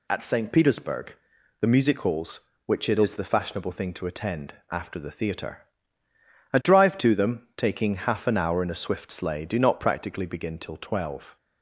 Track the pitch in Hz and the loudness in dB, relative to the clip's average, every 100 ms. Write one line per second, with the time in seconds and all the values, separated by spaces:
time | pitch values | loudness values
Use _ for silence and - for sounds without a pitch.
0 | _ 98 - 120 107 165 151 - - 62 | _ 0 2 2 2 4 4 2 -4 -8
1 | - - _ _ _ _ 110 127 135 - | -10 -20 _ _ _ _ 4 4 4 2
2 | 95 78 85 - _ _ - 101 - 107 | 0 -2 -4 -10 _ _ -2 0 2 2
3 | 104 - 95 107 98 101 90 - 95 87 | 2 2 0 -2 -2 -8 -8 -6 -6 -4
4 | 90 - 107 82 71 - _ 87 87 87 | -6 -4 -4 -6 -10 -16 _ -8 -8 -10
5 | 73 - 107 90 - - _ _ _ _ | -10 -4 -4 -4 -8 -12 _ _ _ _
6 | _ _ _ _ _ 131 151 190 196 - | _ _ _ _ _ 0 6 8 6 4
7 | 117 98 104 117 _ - 113 - 107 98 | 4 4 2 -2 _ -2 -2 0 -2 0
8 | - 107 - 104 85 87 90 85 - 98 | -2 -2 0 0 0 0 -2 -4 -4 -6
9 | - - 85 76 80 117 127 - 113 - | -4 -4 -2 -4 -4 2 2 2 -2 -2
10 | 101 95 90 85 82 80 - 80 - 101 | -6 -8 -8 -6 -8 -8 -10 -10 -6 -4
11 | 80 67 - _ _ _ | -4 -8 -14 _ _ _